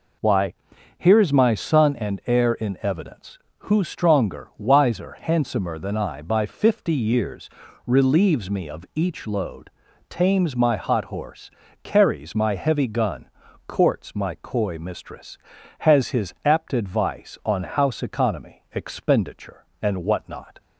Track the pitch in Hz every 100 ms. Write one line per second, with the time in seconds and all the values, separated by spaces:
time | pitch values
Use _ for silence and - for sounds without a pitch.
0 | _ _ 107 98 98 - _ - - _
1 | 170 220 175 135 123 107 - 156 151 135
2 | 107 98 - 120 120 117 107 95 101 82
3 | 76 - - - _ _ - 214 180 -
4 | 170 147 107 71 - - 104 139 135 95
5 | 76 - - 165 143 117 87 80 92 107
6 | 95 69 82 110 107 - 220 - - 151
7 | 110 120 80 65 - - - - - 131
8 | 135 151 202 139 95 98 78 80 87 -
9 | 175 - 110 101 82 65 - _ _ _
10 | _ - 185 196 175 123 120 104 - 117
11 | 101 95 62 - - _ _ _ - 208
12 | 185 78 - 107 110 98 156 147 127 110
13 | 107 69 - _ - - - - 175 -
14 | - 104 95 80 - 123 104 82 85 87
15 | - - - - _ - - _ 160 143
16 | 123 123 95 - 143 156 _ 123 98 101
17 | 92 69 - - - 98 87 - 139 -
18 | 123 - 123 87 - _ _ - - -
19 | - 131 90 - - - _ _ 104 95
20 | 87 104 - - - - _